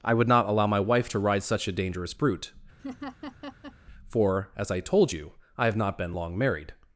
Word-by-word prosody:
I 115 - +2
would 120 0 +3
not 120 -3 +6
allow 105 0 +3
my 105 -1 +2
wife 120 +4 +2
to 110 - -2
ride 100 -1 +1
such 105 -1 -2
a - - -2
dangerous 90 -2 -5
brute, 85 - -2 1.5
for, 95 -4 0
as 100 0 -5
I 90 - -1
told 185 - +3
you, 75 -3 -10 0.2
I 120 - +2
have 115 -2 +1
not 100 -3 -2
been 90 -2 -5
long 85 -1 -7
married." - - -1
100 Hz, 200 wpm, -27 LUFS, 90-115 Hz, 1.5 s, not